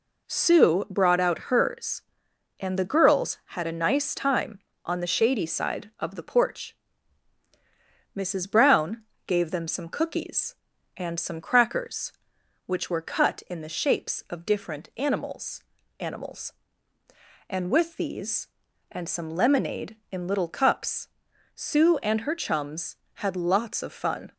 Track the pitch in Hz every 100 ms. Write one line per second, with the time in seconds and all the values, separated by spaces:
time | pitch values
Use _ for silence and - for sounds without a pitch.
0 | _ _ _ - - 339 202 175 208 196
1 | 180 175 180 170 - 247 - - - -
2 | _ _ _ _ _ _ 190 185 185 294
3 | 277 139 139 - _ - 165 165 165 277
4 | - - 277 220 - - _ _ - 180
5 | 175 - 226 254 311 - - - 214 _
6 | - 196 - 247 202 - - _ _ _
7 | _ _ _ _ _ _ _ _ _ _
8 | _ 196 190 190 175 214 277 190 156 226
9 | _ _ - 175 160 175 165 - 165 -
10 | - - - - - - _ _ _ -
11 | 175 170 - 165 - 247 226 - - -
12 | - _ _ _ _ _ - 180 - 170
13 | 165 - 302 - - 170 156 - 294 220
14 | - - _ 170 170 208 - 147 - -
15 | 285 196 143 - - - _ _ _ _
16 | 160 - - - - _ _ _ _ _
17 | _ _ - - _ 190 180 269 339 -
18 | 151 104 226 - - _ _ _ _ 185
19 | 170 - 160 165 240 277 156 98 185 -
20 | _ 180 175 202 170 - 262 - - -
21 | - _ _ _ _ - - 294 330 339
22 | 208 220 220 330 - 156 147 160 - -
23 | _ - 202 180 175 185 220 - 147 -
24 | 175 - -